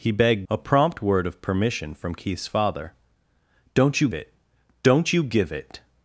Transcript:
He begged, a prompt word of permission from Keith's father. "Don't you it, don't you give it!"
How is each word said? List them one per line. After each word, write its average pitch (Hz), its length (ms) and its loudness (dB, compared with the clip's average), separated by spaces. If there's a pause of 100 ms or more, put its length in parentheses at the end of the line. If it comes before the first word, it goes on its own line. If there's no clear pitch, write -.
He 120 100 -2
begged, 113 380 2
a 107 80 0
prompt 147 460 0
word 98 240 0
of - 160 -10
permission 95 500 -2
from 87 220 -8
Keith's 92 320 -8
father. 87 480 -4 (800)
"Don't 139 260 2
you 147 140 2
it, - 180 -10 (520)
don't 139 280 4
you 175 100 2
give 107 300 0
it!" - 300 -12 (220)